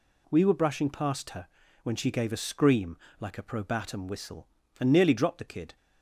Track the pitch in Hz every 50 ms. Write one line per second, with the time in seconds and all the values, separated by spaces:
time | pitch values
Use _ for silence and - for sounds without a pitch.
0 | _ _ _ _ _ _ - 156 185 196 190 - 165 151 135 - 151 139 - -
1 | 151 143 135 - - - - 98 85 _ _ _ _ _ _ _ _ 120 113 -
2 | - 131 117 123 117 110 113 107 - - - - 156 143 131 113 95 85 82 _
3 | - - - _ 113 113 - - - - - 110 98 - 120 113 101 - - 104
4 | 92 92 101 - - - - 82 - _ _ _ _ _ _ - 127 127 139 175
5 | 190 165 127 107 143 175 - - - _ - 95 82 - - _ _ _ _ _